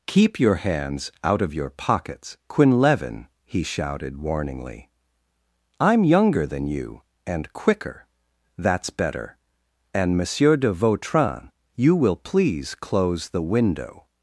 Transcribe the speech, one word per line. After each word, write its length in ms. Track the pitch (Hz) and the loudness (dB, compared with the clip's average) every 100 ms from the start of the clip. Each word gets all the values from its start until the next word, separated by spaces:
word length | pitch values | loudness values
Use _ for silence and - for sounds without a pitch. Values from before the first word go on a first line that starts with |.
| - | 2
"Keep 320 | 190 214 - | 4 4 4
your 160 | 117 | 2
hands 560 | 90 101 78 71 69 - _ | 2 -2 -2 -4 -8 -10 _
out 180 | 82 101 | -2 0
of 120 | 92 | -2
your 160 | 76 69 | -4 -8
pockets, 680 | - - 107 - - - - _ | -6 -2 -2 -2 -16 -18 -20 _
Quinlevin," 760 | - 139 123 143 131 65 55 - _ | 4 6 6 4 2 -4 -12 -16 _
he 180 | _ 98 | _ -6
shouted 540 | 76 - 73 71 69 69 | -4 -6 -6 -6 -8 -8
warningly. 720 | 76 78 71 65 64 58 - _ _ _ _ _ _ _ _ _ | -4 -4 -4 -8 -12 -14 -20 _ _ _ _ _ _ _ _ _
"I'm 240 | 175 233 | 2 4
younger 420 | 175 175 214 120 73 | 4 6 4 2 -2
than 200 | 71 71 | -4 -4
you, 340 | 71 58 55 _ _ - | -4 -8 -14 _ _ -8
and 240 | 85 78 | -6 -6
quicker. 540 | - - 208 - - _ _ _ _ _ - | -2 -2 -2 -6 -14 _ _ _ _ _ -2
That's 320 | 92 90 - | 0 0 -4
better. 480 | - 82 65 53 _ _ _ _ _ _ | -4 -4 -4 -12 _ _ _ _ _ _
And 240 | 98 90 87 | -2 2 0
Monsieur 380 | 87 - 147 | 0 2 4
de 160 | 156 127 | 4 0
Vautrin, 800 | 87 113 104 - 160 117 62 - _ _ | 0 0 0 0 0 0 -4 -16 _ _
you 200 | - 135 | 0 2
will 220 | 180 117 85 | 4 2 0
please 580 | - 190 180 78 67 | -2 0 2 -2 -8
close 540 | - - 101 90 87 - | -14 -4 0 0 -2 -4
the 140 | 92 | -6
window. 600 | 82 117 113 76 60 - _ _ | -2 2 2 0 -8 -16 _ _